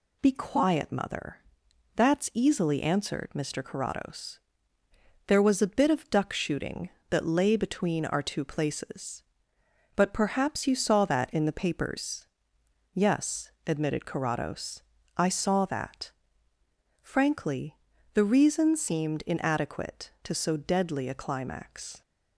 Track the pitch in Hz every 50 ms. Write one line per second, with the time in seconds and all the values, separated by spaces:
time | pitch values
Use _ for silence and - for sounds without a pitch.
0 | _ _ _ _ - 277 262 - - - - - 180 185 175 147 - - - 127
1 | - - - - - - - _ _ _ _ _ _ _ _ _ _ _ _ -
2 | 226 269 294 - - - _ 220 247 294 294 - 180 151 147 - - 151 175 202
3 | 202 - - - - - - 147 139 - - 131 135 - - 135 131 - - -
4 | - - - - - - - _ _ _ _ _ _ _ _ _ _ _ _ _
5 | _ _ _ _ _ - 196 202 202 214 202 - 214 185 - - 277 311 320 294
6 | - _ - 202 196 - - - - - 147 139 - - - - - 185 _ _
7 | _ _ 180 165 - 165 160 175 185 208 220 214 196 - - - - 175 165 160
8 | 156 - - 147 139 - - 170 139 - - - 156 151 - - - - - -
9 | - - - - _ _ _ _ _ _ _ _ _ _ _ _ _ _ _ -
10 | 202 202 - - 214 202 - 262 262 302 - - - 269 262 - - - 220 208
11 | 202 180 147 127 123 - - 160 156 156 - - - 175 165 - - - - -
12 | - - - - - _ _ _ _ _ _ _ _ _ _ _ _ _ _ 185
13 | 196 208 170 - - - - - - - _ _ _ - 160 143 151 143 135 127
14 | - - - 147 131 120 117 - - 80 - - - - - - _ _ _ _
15 | _ _ _ - 175 185 185 - - 202 196 196 196 - 143 101 - - - _
16 | - - _ _ _ _ _ _ _ _ _ _ _ _ _ _ _ _ _ _
17 | _ - - 269 269 294 294 - - 160 139 127 139 156 _ _ _ _ _ _
18 | _ _ _ 214 208 202 233 269 294 302 294 - 320 311 320 302 - - 170 160
19 | 156 156 156 151 - - 170 165 - 160 156 151 147 - - - - - - _
20 | - - _ _ _ - 165 - - 165 156 151 143 - 180 185 190 165 151 139
21 | 131 127 135 - - - 143 131 131 127 73 76 - - _ - - - - -
22 | _ _ _ _ _ _ _